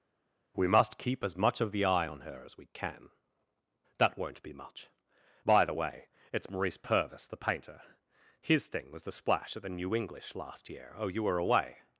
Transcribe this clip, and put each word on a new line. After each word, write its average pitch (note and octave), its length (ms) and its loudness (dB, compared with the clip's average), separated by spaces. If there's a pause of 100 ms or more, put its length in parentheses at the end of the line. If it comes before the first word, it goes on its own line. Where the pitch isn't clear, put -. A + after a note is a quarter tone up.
(560)
We F#2 120 4
must A2 300 4
keep B2+ 260 -2
as F#2+ 120 -4
much G#2 240 2
of G#2+ 120 0
the G2+ 120 0
eye F2+ 240 4
on D2 140 -10
her C#2 220 -10
as B1+ 120 -16
we - 120 -18
can."" - 420 -10 (880)
That A2+ 200 4
won't D#2 240 -6
be D2+ 120 -12
much. - 340 -16 (580)
By G#2+ 200 8
the D#2+ 80 -2
way, D2+ 380 -4 (240)
it's - 160 -4
Maurice F#2+ 280 -2
Purvis, - 500 0
the - 100 -12
painter. D#2 440 -6 (600)
His D#3+ 260 2
thing C2+ 240 -6
was D#2+ 120 -10
the F#2+ 80 -6
splash - 440 0
at G#2 80 -10
the G2 60 -6
New F#2 260 -2
English F2 400 -6
last D2 340 -12
year. C2 280 -14
Oh, G#2 100 -4
you G2 160 -2
were F#2 140 2
away." F2 420 2 (200)